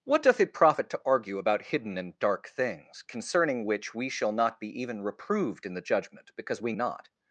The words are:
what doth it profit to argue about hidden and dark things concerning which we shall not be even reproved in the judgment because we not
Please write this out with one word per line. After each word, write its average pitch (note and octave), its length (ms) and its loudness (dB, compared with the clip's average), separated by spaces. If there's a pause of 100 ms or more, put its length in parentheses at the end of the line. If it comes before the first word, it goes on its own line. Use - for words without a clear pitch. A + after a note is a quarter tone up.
what D#4 200 2
doth B3+ 160 6
it F#3+ 140 2
profit D3+ 360 6
to - 160 -6
argue A2 320 2
about G#2 240 2
hidden A2 360 -4
and F2+ 220 -8
dark G2+ 280 0
things - 560 -6
concerning B2+ 640 -2
which G#2 300 -2
we B2 140 -4
shall A2+ 220 -2
not A2+ 280 0
be G#2+ 80 -8 (140)
even A#2+ 200 -6
reproved A2 640 -4
in F#2 100 -8
the F2+ 60 -4
judgment - 540 -4
because A2 260 -6
we A2+ 140 -4
not A2+ 320 -6 (220)